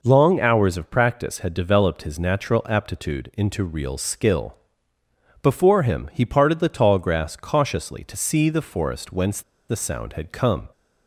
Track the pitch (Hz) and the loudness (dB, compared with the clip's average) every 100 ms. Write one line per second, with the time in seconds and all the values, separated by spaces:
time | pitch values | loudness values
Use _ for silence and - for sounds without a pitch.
0 | 117 135 160 185 120 113 98 87 80 127 | 6 6 6 4 2 4 2 0 -4 0
1 | 120 - - - 92 85 87 101 95 80 | 0 0 -10 -6 -6 -6 2 4 4 0
2 | 78 80 87 98 - 113 - 107 - 90 | -10 -4 -2 -2 0 -2 0 -4 -2 -10
3 | - 69 62 - 101 - 92 80 67 67 | -6 -6 -8 -4 -2 -2 -6 -4 -6 -6
4 | - - 110 82 53 - _ _ _ _ | -8 0 0 0 -4 -16 _ _ _ _
5 | _ _ _ _ 139 - 185 202 123 71 | _ _ _ _ -2 4 4 6 2 -2
6 | 65 - 120 143 147 165 165 - 107 98 | -6 -4 0 2 2 2 -2 2 4 4
7 | 87 82 78 - - 151 143 92 - - | 0 -2 -2 -10 -2 0 0 -4 -8 -14
8 | - - - 156 156 156 - - 73 62 | -14 -8 -2 0 2 0 -4 -4 -4 -4
9 | - 90 95 104 - _ _ 113 - 65 | -8 -2 -2 -4 -12 _ _ -6 -6 -6
10 | 57 - 78 - 127 78 55 _ _ _ | -8 -10 -10 -2 -2 -2 -6 _ _ _